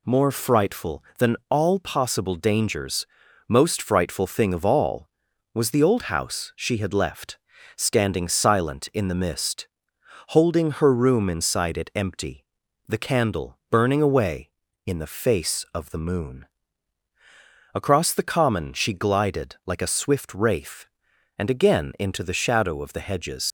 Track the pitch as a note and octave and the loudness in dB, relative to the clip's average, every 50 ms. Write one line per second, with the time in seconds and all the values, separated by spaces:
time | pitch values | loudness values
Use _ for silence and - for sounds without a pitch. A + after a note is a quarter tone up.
0 | _ A2 B2 C3 C#3 C#3 C3 - - - B2 A2 G2+ - - - - E2+ D2+ C#2 | _ 2 2 2 2 2 0 -2 0 4 4 4 4 2 -4 -6 -8 -8 -8 -8
1 | _ _ _ - B2 A#2 A#2 - _ _ C#3 D3 D#3 F3 F#3+ G3 _ - - C#3+ | _ _ _ 0 0 0 0 -2 _ _ 0 2 2 2 2 0 _ -4 -2 -2
2 | B2+ B2 - A#2 F#2+ F#2 F#2 E2 - A2 G#2 A2 A2 G2+ - D#2 C2+ C2 - - | -2 0 -2 -4 -2 -4 -6 0 0 0 2 2 0 -2 -4 -6 -6 -6 -6 -8
3 | - _ _ _ _ _ _ _ _ - G#2 B2 D3+ E3+ - - - - G#2+ F#2 | -8 _ _ _ _ _ _ _ _ 4 4 6 6 4 2 -6 -2 2 2 2
4 | F2 - - - F#2+ - - - A2+ G2 F2+ E2+ F#2+ G2+ B2+ D3+ G#2+ C2 G1+ - | 2 2 -2 -4 -4 -2 0 0 0 2 0 0 2 2 2 4 2 0 -4 -6
5 | - _ _ _ _ _ _ _ _ _ _ A2 A#2 - - D3 D3 F3 A#3 B3 | -12 _ _ _ _ _ _ _ _ _ _ -4 -4 0 2 4 4 4 4 2
6 | - - F#2+ C#2+ C2 - - - - - _ - - - B2+ G#2 G#2+ F#2 F#2 G2+ | 0 -2 -4 -4 -4 -4 -8 -10 -10 -12 _ -8 -4 -4 -2 -2 -2 -2 0 0
7 | F#2 D2+ - - - - - _ _ _ _ - - - - - - - - A#2 | 0 0 -2 -10 -18 -18 -18 _ _ _ _ -20 -20 -20 -10 -6 -4 2 2 2
8 | G2+ G2 F2 F2+ F2 E2+ - - - A2+ G#2 F#2+ E2+ D2+ C2+ C#2 - - - G#2+ | 2 2 0 -2 -2 -2 -2 2 2 4 4 2 0 -2 -6 -8 -12 -6 -4 -4
9 | G2+ F#2 F2+ F2+ F#2 F2 D2+ - - - - - - _ _ _ _ _ _ _ | -2 -2 -2 -2 -2 -2 -4 -4 -6 -6 -8 -10 -14 _ _ _ _ _ _ _
10 | _ _ - - - - - D#3 E3 E3+ D#3+ E3+ E3 D#3 C#3+ - D#3+ C#3 C3 A#2+ | _ _ -20 -20 -18 2 4 4 4 6 2 2 0 0 0 4 4 4 6 6
11 | A#2+ C3 B2+ A#2 G2+ F#2 E2+ E2 F2 - - G2+ F2 E2+ D#2 E2 D#2+ - _ G2+ | 4 4 4 4 2 0 -2 -2 -2 -2 -2 -2 -2 -2 -2 -4 -6 -4 _ -4
12 | G2+ F#2 - - - D2 C2 - _ _ _ _ _ _ _ _ _ - A2 A2 | -4 -4 -4 -8 -10 -10 -10 -12 _ _ _ _ _ _ _ _ _ -6 -6 -6
13 | - - C#3 B2 A#2 A2 F#2+ D#2+ C2 B1 - _ _ _ - A2+ A#2 B2+ C#3 D3 | -2 0 0 2 2 0 0 -4 -6 -8 -12 _ _ _ 2 4 4 4 4 2
14 | D3+ C#3+ C3+ C3+ G#2+ F2 D2 B1+ B1+ _ _ _ _ _ _ _ _ G#2 F#2 D#2+ | 2 4 4 4 2 2 -2 -6 -10 _ _ _ _ _ _ _ _ -6 -4 -4
15 | D#2 - - - - C3 A#2 F2+ D#2+ - - - - _ - F2 D#2+ - - E2 | -6 -8 -10 -2 0 2 2 2 0 -4 -6 -6 -8 _ -8 -8 -8 -6 -8 -6
16 | D#2+ E2+ F2+ F2 D#2 C#2 B1+ C2 C2+ _ _ _ _ _ _ _ _ _ _ _ | -4 -2 -4 -4 -6 -8 -12 -16 -20 _ _ _ _ _ _ _ _ _ _ _
17 | _ _ _ _ _ - - - - _ _ _ _ _ _ - - - C#3+ D3+ | _ _ _ _ _ -20 -20 -20 -20 _ _ _ _ _ _ -6 2 4 4 4
18 | E3+ - - - F3 - - F3 D#3+ C3+ G#2+ F2 D2+ C#2 C2+ - - - G2 F2 | 4 0 -2 -2 -4 -2 0 2 2 2 2 0 -2 -6 -6 -4 -4 -4 -4 -2
19 | - G#2 G2 G2 G#2 G2+ - D#2+ C#2 - - _ _ - F2+ - F#2 - - - | 0 2 2 2 2 0 -2 -4 -8 -8 -14 _ _ -6 -4 -4 -4 -4 -4 -4
20 | - - C#3+ C3+ - - - F#2 G#2+ A#2 G2 D2 - - - - - _ _ _ | 0 0 -2 -2 -2 -12 -4 0 0 2 2 0 -4 -12 -18 -18 -20 _ _ _
21 | _ _ _ _ _ _ _ - - - C3 B2+ F#3+ G#3 F3+ G2+ D2 C2+ - - | _ _ _ _ _ _ _ -4 -2 -2 2 4 4 4 4 2 0 -4 -6 -4
22 | G2+ G2 F#2 - F2+ E2+ E2+ - - - A#2+ A2+ G#2+ F2+ D#2 C#2+ C#2+ C2+ - E2 | -4 -4 -4 -4 -6 -4 -4 -2 -2 0 2 2 2 0 -2 -4 -8 -8 -10 -10
23 | - - G2 F2 - D2+ C2 B1+ - - | -6 -6 -6 -6 -6 -8 -8 -6 -6 -6